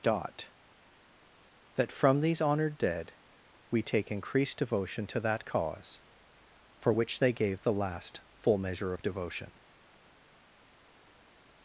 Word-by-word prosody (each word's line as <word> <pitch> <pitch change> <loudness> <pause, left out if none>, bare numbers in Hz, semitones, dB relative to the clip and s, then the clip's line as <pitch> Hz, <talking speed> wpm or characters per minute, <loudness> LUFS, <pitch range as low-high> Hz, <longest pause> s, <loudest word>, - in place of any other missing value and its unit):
Dot - - -1 1.3
that - - +1
from 140 +1 +5
these 160 +1 +3
honored 150 0 +2
dead 85 - -2 0.6
we 115 -2 +1
take 110 -2 0
increased 135 +7 0
devotion 105 -6 -2
to 120 - -2
that 110 -1 -1
cause - - 0 0.7
for 120 - +2
which 115 0 +4
they 130 -2 +5
gave 100 -4 -1
the 120 - +3
last 95 -4 -2
full - - +3
measure 95 0 -3
of 90 -1 -6
devotion. 90 -3 -5
110 Hz, 120 wpm, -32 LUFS, 95-135 Hz, 1.3 s, from